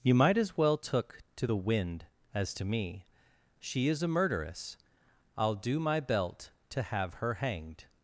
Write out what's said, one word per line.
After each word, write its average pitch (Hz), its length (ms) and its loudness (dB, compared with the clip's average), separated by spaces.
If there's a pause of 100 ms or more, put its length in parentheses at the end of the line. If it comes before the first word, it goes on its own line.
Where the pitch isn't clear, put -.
"You 123 120 8
might 156 220 6
as 220 200 -2
well 151 200 4
took - 420 -4 (160)
to - 100 -2
the 113 100 0
wind 92 500 0 (280)
as 101 200 -2
to 101 100 -6
me. 95 420 -4 (540)
She 131 280 -2
is 151 140 0
a 175 60 0
murderess; 131 720 -2 (580)
I'll 110 200 2
do 120 220 -2
my 156 220 0
belt 104 500 -2 (200)
to 131 120 -4
have 95 340 -2
her 117 180 -2
hanged." 85 500 -6 (200)